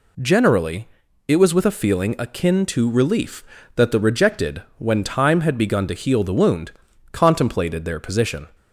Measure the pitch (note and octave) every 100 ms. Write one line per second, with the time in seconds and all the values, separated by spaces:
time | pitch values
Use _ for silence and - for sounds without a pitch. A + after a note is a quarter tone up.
0 | _ - B2+ G3+ B3 G#2 D#2+ F2 A2+ _
1 | _ _ - D#3+ F#3+ F3 G3+ - G#2 F#2
2 | G2 - A#2+ - F3+ F#3 F#3+ - A#2 A#2
3 | C#3 A3 - - - - - - A#2 A2+
4 | A2 B2 G#3 G#3 D2+ C#2+ - _ A2+ G#2+
5 | G2 - C#3+ E3+ D#3+ B2+ G#2 G#2+ F#2+ F2+
6 | - B2+ F#2+ G2+ F3+ F2+ E2+ - _ _
7 | - - E3 D3+ B2 - E2+ E2 E2+ D#2+
8 | - G2 A#2 D2 D2 _ _